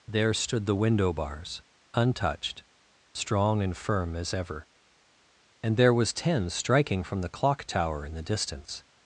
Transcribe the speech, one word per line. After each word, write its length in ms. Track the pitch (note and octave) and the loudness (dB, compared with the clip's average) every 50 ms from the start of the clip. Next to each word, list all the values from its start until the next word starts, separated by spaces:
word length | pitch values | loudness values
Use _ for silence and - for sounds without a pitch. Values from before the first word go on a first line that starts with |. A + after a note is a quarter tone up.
| _ | _
There 260 | - G#2+ G#2+ A2 A2 A2 | -2 0 2 2 2 2
stood 320 | - - - - A2+ G2+ | 0 -2 -2 -2 -2 0
the 100 | G#2+ G2+ | 0 2
window 380 | G2 G#2+ A2+ A2+ G#2 F#2+ F#2 E2 | 2 4 4 4 4 4 2 2
bars, 480 | D#2+ D2+ C#2 D2+ D2+ F2 - - - _ _ _ _ _ _ - | 0 -4 -4 -6 -10 -12 -12 -14 -14 _ _ _ _ _ _ 0
untouched, 680 | A#2+ A#2 B2+ A#2+ - - D#2 D2 - - - - - - _ _ _ _ _ _ _ _ _ _ | 2 2 2 2 0 -2 -2 -2 -2 -8 -10 -10 -10 -18 _ _ _ _ _ _ _ _ _ _
strong 480 | - - - A2 G2+ G2+ G#2+ A2 G#2+ | -10 -4 0 2 2 4 2 2 2
and 140 | G2 F#2 E2+ | 0 -2 -4
firm 400 | - - - A2 F#2+ F2 E2+ E2 | -4 -2 -2 0 0 0 -2 -4
as 180 | E2+ E2+ - - | -6 -4 -4 -4
ever. 340 | F#2 F2+ - - D2+ - _ _ _ _ _ _ _ _ _ _ _ _ _ _ _ _ _ _ _ - | -4 -4 -6 -8 -12 -12 _ _ _ _ _ _ _ _ _ _ _ _ _ _ _ _ _ _ _ -2
And 140 | A2 A2 | 0 4
there 160 | G#2+ B2 B2+ A#2+ | 6 6 6 6
was 200 | A#2 A2+ - - | 4 2 0 -2
ten 360 | - - E3 F3 B2 F2+ E2+ | -2 0 0 2 2 0 -2
striking 540 | - - - - A#2+ C#3+ C#3+ - G2+ F#2 F2 | -4 -6 0 2 4 4 4 2 0 -2 -2
from 180 | - G2+ F#2+ | -4 -4 -4
the 80 | F2+ E2+ | -4 -6
clock 360 | - - - C#3 C#3+ - - | -4 0 2 2 2 0 -6
tower 400 | - - F#2+ E2+ D#2+ D#2 D2 D2 | -2 0 0 0 0 -2 -4 -6
in 80 | D2 D#2+ | -8 -8
the 80 | D#2+ | -8
distance. 600 | D#2 - G#2+ G2+ - - - C#2 - - - - - _ _ _ _ | -4 -2 -2 -2 -2 -6 -8 -12 -12 -14 -16 -16 -16 _ _ _ _